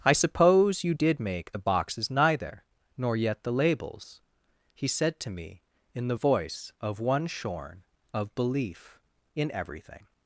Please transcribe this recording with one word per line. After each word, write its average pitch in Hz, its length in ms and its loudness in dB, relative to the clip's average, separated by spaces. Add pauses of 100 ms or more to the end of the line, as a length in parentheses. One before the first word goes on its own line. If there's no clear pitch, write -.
"I 135 100 6
suppose 185 680 4
you 170 100 0
did 156 280 2
make 95 320 -4
the 104 80 -8
boxes 95 500 0
neither, 139 540 0 (340)
nor 120 200 -2
yet 110 260 0
the 120 100 -4
labels," 139 680 -2 (520)
he - 140 -4
said 160 340 0
to - 80 -8
me 90 340 -10 (300)
in 123 140 -4
the 123 80 0
voice 113 680 0
of 107 180 -4
one 135 280 0
shorn 90 560 -8 (300)
of 104 220 -4
belief 123 640 -4 (360)
in 151 160 -2
everything. - 560 -10 (180)